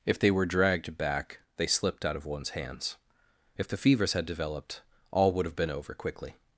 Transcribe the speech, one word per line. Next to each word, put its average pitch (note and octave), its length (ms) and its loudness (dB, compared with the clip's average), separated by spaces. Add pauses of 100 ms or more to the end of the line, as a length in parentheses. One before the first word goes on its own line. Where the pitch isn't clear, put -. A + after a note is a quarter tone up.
If G#2 140 0
they G#2 120 6
were F#2+ 140 2
dragged F2+ 520 2
back D2 420 -4 (180)
they E2 100 0
slipped - 380 -2
out D2+ 100 -2
of C#2+ 100 -10
one's D2 240 -6
hands. - 480 -8 (600)
If - 120 -4
the G#2 80 -4
fevers A#2 360 4
had F2 120 0
developed, D#2 560 -6 (300)
all F#2+ 220 6
would F2+ 120 0
have E2 120 -4
been E2 140 0
over D2 220 -6
quickly. - 440 -8 (200)